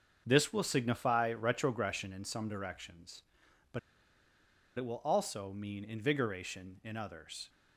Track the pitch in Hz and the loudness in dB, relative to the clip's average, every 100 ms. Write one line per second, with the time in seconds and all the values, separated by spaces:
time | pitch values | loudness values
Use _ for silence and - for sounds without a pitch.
0 | _ _ 113 139 - 107 - 143 120 123 | _ _ 6 6 6 0 0 0 2 2
1 | 131 117 117 113 110 123 143 117 98 - | 4 4 2 2 2 2 0 2 0 -2
2 | 98 95 98 117 110 101 95 90 - 85 | -6 -8 -6 -4 -4 -4 -6 -8 -14 -16
3 | 87 - _ _ _ _ _ 123 _ _ | -18 -20 _ _ _ _ _ -8 _ _
4 | _ _ _ _ _ _ _ 123 127 117 | _ _ _ _ _ _ _ -6 -4 -2
5 | 147 196 - 107 98 101 104 101 107 110 | 2 2 2 -6 -6 -6 -6 -6 -6 0
6 | 113 147 117 92 87 95 92 92 113 110 | 2 2 2 -2 -8 -10 -12 -14 -10 -6
7 | 101 82 78 - - _ _ | -6 -10 -14 -14 -14 _ _